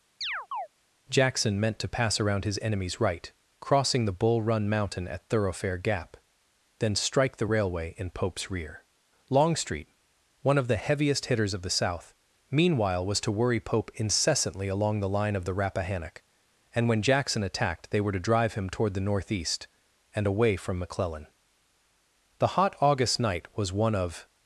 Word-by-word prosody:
Jackson 130 -6 +3
meant 110 -1 0
to - - -3
pass 115 0 +1
around 100 -2 0
his 105 -2 -2
enemy's 95 -5 -3
right, - - -1 0.3
crossing 135 -4 +3
the 100 - -1
Bull 115 +5 +2
Run 110 -2 +1
Mountain 100 -4 -2
at 90 0 -11
Thoroughfare 95 -4 -1
Gap, 95 -2 -3 0.6
then 110 -3 +1
strike 135 +6 +2
the 115 - -1
railway 95 -7 -1
in 90 -2 -7
Pope's - - -4
rear. 80 -5 -8 0.5
Longstreet, 140 - +2 0.5
one 140 +2 +4
of 130 - +1
the 125 -3 +2
heaviest 145 +4 +1
hitters 110 -5 +1
of 95 - -7
the 95 - -7
South, - - 0 0.4
meanwhile 110 - +3
was 100 -1 +1
to - - -1
worry 115 +1 +2
Pope 115 -2 -2
incessantly 100 -2 +2
along 105 +2 0
the 95 - -1
line 100 +1 0
of 90 - -5
the 95 -1 -3
Rappahannock, 95 -3 -4 0.5
and 115 0 +2
when 110 -2 +3
Jackson 135 -2 +3
attacked 95 -1 -3
they 105 - +2
were 105 0 -1
to 95 - -2
drive 115 +4 +2
him 95 -4 -4
toward 100 +3 -1
the 100 - -3
northeast 100 -1 -2 0.5
and 105 -1 -1
away 105 0 +3
from 95 -1 -5
McClellan. 85 -4 -5 1.1
The - - +4
hot 190 +2 +2
August 140 -6 +4
night 110 -8 -1
was 100 -4 -2
one 110 +2 +2
of 90 -3 -4
105 Hz, 165 wpm, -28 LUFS, 95-115 Hz, 1.1 s, one